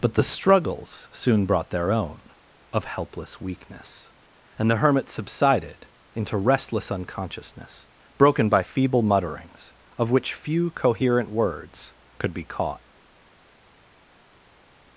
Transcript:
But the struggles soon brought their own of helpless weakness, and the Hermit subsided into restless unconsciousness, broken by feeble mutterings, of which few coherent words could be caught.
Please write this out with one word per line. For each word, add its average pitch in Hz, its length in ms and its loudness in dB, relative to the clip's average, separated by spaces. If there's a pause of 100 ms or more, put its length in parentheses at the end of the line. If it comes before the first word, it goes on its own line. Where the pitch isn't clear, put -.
But 120 140 0
the 143 80 4
struggles 127 880 0
soon 107 340 2
brought 92 260 0
their 87 200 0
own 90 400 -4 (400)
of 110 140 -2
helpless - 560 -10
weakness, - 720 -12 (440)
and 113 140 2
the 113 60 2
Hermit 139 320 2
subsided 98 800 -2 (280)
into 107 220 -4
restless 110 520 0
unconsciousness, - 1000 -10 (280)
broken 139 300 6
by 101 160 4
feeble 131 400 0
mutterings, 98 720 -2 (240)
of 117 140 0
which - 240 0
few 170 340 -2
coherent 120 640 0
words 90 640 -4 (240)
could 87 160 -2
be 85 100 -6
caught. - 380 -6 (2250)